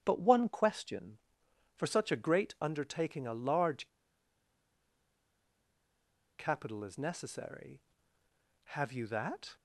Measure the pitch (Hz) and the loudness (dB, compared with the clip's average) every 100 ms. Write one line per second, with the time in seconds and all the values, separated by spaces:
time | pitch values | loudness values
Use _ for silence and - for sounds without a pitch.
0 | - 196 185 247 233 - 214 - - 101 | 2 4 8 8 6 2 2 2 -8 -8
1 | 92 107 _ _ _ _ _ - - 214 | -10 -18 _ _ _ _ _ -6 2 2
2 | 214 135 156 175 208 - 151 151 139 - | 2 -2 4 2 2 -4 -2 -2 -4 -2
3 | 160 151 123 113 123 160 170 135 - _ | -2 -2 -6 -4 2 4 2 0 -12 _
4 | _ _ _ _ _ _ _ _ _ _ | _ _ _ _ _ _ _ _ _ _
5 | _ _ _ _ _ _ _ _ _ _ | _ _ _ _ _ _ _ _ _ _
6 | _ _ _ - - 147 - 107 101 90 | _ _ _ -6 -2 -2 -4 -8 -8 -6
7 | 147 175 127 - - - - 139 _ _ | -6 -6 -10 -10 -10 -12 -16 -18 _ _
8 | _ _ _ _ _ _ - 151 139 127 | _ _ _ _ _ _ -12 -6 -4 -4
9 | 110 107 143 370 - - | -4 -2 -4 -6 -12 -18